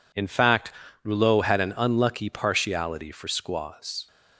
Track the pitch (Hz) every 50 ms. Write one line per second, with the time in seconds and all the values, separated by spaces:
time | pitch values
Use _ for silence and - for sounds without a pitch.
0 | _ _ _ 104 101 95 - - 123 120 117 110 - - - - - - _ _
1 | _ 107 107 104 110 110 110 107 95 95 101 98 95 95 101 - 120 123 120 117
2 | 123 120 117 - 107 101 - - - 104 101 - - 104 92 85 85 85 82 78
3 | 80 76 73 - - 80 - - _ - 92 80 76 76 - - - - - -
4 | - _ _ _ _ _ _